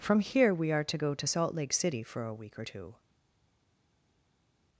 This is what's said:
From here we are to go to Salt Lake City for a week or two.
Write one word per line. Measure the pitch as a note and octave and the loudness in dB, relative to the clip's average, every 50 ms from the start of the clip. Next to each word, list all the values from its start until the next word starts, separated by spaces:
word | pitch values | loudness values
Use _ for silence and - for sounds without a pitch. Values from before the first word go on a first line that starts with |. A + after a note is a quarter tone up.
From | - - G#3 G#3+ | 4 6 4 4
here | G3 - - C4+ B3+ G#3+ | 4 4 4 4 6 6
we | F#3 E3 E3 D#3 | 4 2 0 2
are | D#3 D3+ D3+ | 2 0 0
to | - - | -2 -2
go | D3+ D3+ D3 C#3+ | -2 -2 -2 -2
to | - - | -2 -2
Salt | C#3+ - E3+ E3 D#3 - | -2 0 0 0 0 0
Lake | E3 D3 C3 - | -4 -2 -2 0
City | - - F3 D3 A2+ A2 | 0 0 0 -2 -2 -8
for | - - B2+ A#2 | -6 -8 -6 -6
a | A2+ A2 | -6 -8
week | A2 A2 G#2 - | -10 -12 -14 -12
or | - | -10
two. | F#2 - - G2 F2 F2+ A#2 _ _ _ _ _ _ _ _ _ _ _ _ _ _ _ _ _ _ _ _ _ _ _ _ _ _ _ _ _ _ _ _ _ _ _ _ | -10 -10 -10 -12 -12 -12 -16 _ _ _ _ _ _ _ _ _ _ _ _ _ _ _ _ _ _ _ _ _ _ _ _ _ _ _ _ _ _ _ _ _ _ _ _